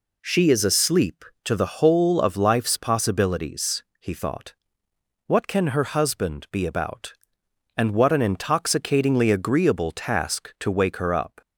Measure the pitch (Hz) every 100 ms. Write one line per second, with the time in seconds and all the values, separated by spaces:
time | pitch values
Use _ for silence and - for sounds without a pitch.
0 | _ _ - - 175 117 104 - - 175
1 | 95 _ - _ - 104 95 - 156 170
2 | 175 175 101 95 101 120 - - - 117
3 | - 98 95 85 80 69 - - _ _
4 | - 85 76 - - _ _ _ _ _
5 | _ _ - 175 - 196 170 139 139 151
6 | 151 - 90 73 - 101 87 85 78 -
7 | - - _ _ _ _ _ - 113 104
8 | 131 156 110 95 - 160 - 151 - 139
9 | 139 127 117 98 110 143 175 90 82 -
10 | - 104 78 - - _ - 95 95 -
11 | 87 87 - _ _